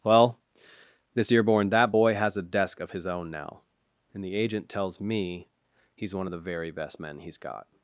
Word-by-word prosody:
Well, 115 +2 +7 0.8
Miss - - +1
Dearborn, 110 -4 +5
that 115 +2 +5
boy 110 0 +5
has 105 0 0
a 100 - -3
desk 85 0 -1
of - - -8
his 90 - -9
own 90 -2 -5
now, 75 -2 -11 0.5
and 100 - -10
the 95 +1 -8
agent 110 -1 -2
tells 95 -3 -5
me 95 -4 -4 0.5
he's 105 -2 -9
one 95 -1 -4
of 95 - -6
the 85 - -8
very 85 -1 -7
best 80 - -9
men 75 -2 -12
he's - - -11
got. - - -12
100 Hz, 200 wpm, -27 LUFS, 90-110 Hz, 0.8 s, Well